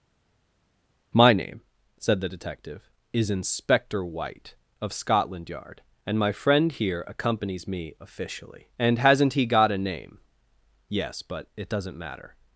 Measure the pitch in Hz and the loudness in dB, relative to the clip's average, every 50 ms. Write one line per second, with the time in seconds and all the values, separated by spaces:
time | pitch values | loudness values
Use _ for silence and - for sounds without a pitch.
0 | _ _ _ _ _ _ _ _ _ _ _ _ _ _ _ _ _ _ _ _ | _ _ _ _ _ _ _ _ _ _ _ _ _ _ _ _ _ _ _ _
1 | _ _ - 113 120 123 113 92 65 - - 110 _ _ _ _ _ _ _ _ | _ _ 6 8 8 10 8 6 2 -6 -12 -16 _ _ _ _ _ _ _ _
2 | - - 107 95 92 87 90 - - 87 73 _ - 82 73 - _ _ _ _ | 0 0 2 2 0 -6 -8 -8 -10 -10 -10 _ -12 -14 -14 -14 _ _ _ _
3 | _ _ - 117 110 98 101 92 90 - - - _ - 127 113 - _ - 101 | _ _ 0 0 0 2 0 -2 -2 -4 -6 -8 _ 2 0 0 2 _ -4 -4
4 | 92 87 80 82 76 64 - - _ - - _ _ _ _ _ 110 101 - - | -4 -4 -6 -6 -8 -8 -10 -14 _ -20 -20 _ _ _ _ _ -8 -8 -8 -8
5 | - - 113 104 92 - 92 87 85 87 82 69 - - - - _ _ _ _ | 0 2 2 2 2 -2 -6 -10 -10 -10 -12 -12 -12 -16 -20 -20 _ _ _ _
6 | _ 107 107 110 107 104 101 - - 143 143 147 160 165 143 - 113 95 87 85 | _ -2 0 0 0 0 -2 0 2 4 4 4 4 2 0 0 -2 -2 0 -4
7 | 87 - - - - 120 117 110 104 98 92 90 - - 95 90 82 78 - _ | -6 -10 -10 -4 -2 -2 -2 -2 -4 -6 -6 -6 -6 -6 -6 -6 -6 -10 -12 _
8 | - - - - 92 80 - - - - - - - _ _ - 120 120 120 117 | -20 -18 -10 -10 -10 -10 -10 -14 -14 -16 -20 -20 -20 _ _ 0 2 2 2 4
9 | 131 139 139 135 143 135 - 143 127 117 120 110 110 107 101 95 98 95 87 67 | 6 6 6 6 4 2 2 0 0 2 4 4 4 4 2 -2 -2 -4 -4 -6
10 | 52 50 - - _ _ _ _ _ _ _ _ _ _ _ _ _ _ 104 98 | -12 -16 -20 -20 _ _ _ _ _ _ _ _ _ _ _ _ _ _ -4 -4
11 | 82 64 - - - _ 90 80 - _ _ - 95 - 110 101 90 92 69 82 | -4 -4 -8 -14 -12 _ -10 -10 -10 _ _ -12 -8 -4 -4 -4 -4 -6 -10 -10
12 | 82 76 65 - - - _ _ _ _ _ | -10 -10 -12 -12 -16 -20 _ _ _ _ _